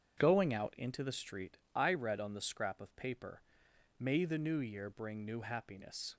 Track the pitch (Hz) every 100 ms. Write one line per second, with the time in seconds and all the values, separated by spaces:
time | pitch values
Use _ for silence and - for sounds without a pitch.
0 | _ - 147 190 175 107 107 - 127 127
1 | 135 - - 101 92 - _ - 147 175
2 | 117 104 104 104 - - 104 - 101 -
3 | 131 123 - 90 _ _ _ _ _ _
4 | 127 147 175 160 156 160 120 101 101 -
5 | 110 107 107 117 107 117 - 95 - -
6 | -